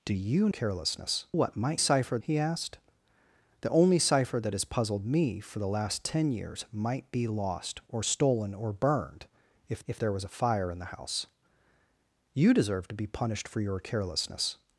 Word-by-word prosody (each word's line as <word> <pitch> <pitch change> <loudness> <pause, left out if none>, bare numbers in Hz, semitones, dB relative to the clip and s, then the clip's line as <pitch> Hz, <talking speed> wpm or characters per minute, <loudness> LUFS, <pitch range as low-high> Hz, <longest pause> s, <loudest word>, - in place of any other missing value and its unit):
"Do 105 - -1
you 125 - +2
carelessness 105 - -1
what - - +1
might 150 +10 +1
cipher?" 130 -4 +4
he 155 +6 0
asked. 155 0 -2 0.8
"The - - -2
only 175 +2 +7
cipher 135 -4 +4
that 105 -1 -3
has 100 -1 0
puzzled 105 -3 -2
me 130 -5 +1
for 105 - -10
the 100 - -3
last 105 +1 -2
ten 155 -2 +1
years 110 -6 -6
might 115 +5 -4
be 120 -2 -1
lost 100 -5 -4
or 115 -3 -4
stolen 110 -5 +2
or 110 +1 -5
burned 135 +5 0 0.4
if - - -6
if - - -7
there 110 -3 0
was 95 0 -4
a - - -8
fire 110 -7 0
in 85 - -8
the 90 - -10
house. - - -4 1.1
You 200 - +7
deserve 95 - +1
to - - -10
be 105 0 -5
punished 110 0 -4
for 110 - -5
your 100 -3 -2
carelessness. 100 -2 -2
110 Hz, 180 wpm, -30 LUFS, 100-135 Hz, 1.1 s, only